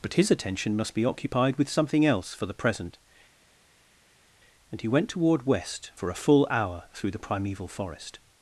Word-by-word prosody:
But - - -6
his 175 +3 +4
attention 95 +3 0
must 110 0 -3
be 110 - 0
occupied 130 0 0
with 145 -1 +1
something 155 -1 +3
else 130 -12 +2
for - - -5
the - - -8
present, 85 - -3 1.7
and - - -10
he 115 - -4
went 145 +8 +3
toward 165 -6 +2
west 135 -1 -2
for - - -6
a 90 - -5
full 145 - +6
hour 90 -7 -2
through 105 - -4
the 110 - -9
primeval 100 -3 -5
forest. - - -10
120 Hz, 180 wpm, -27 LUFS, 100-145 Hz, 1.7 s, full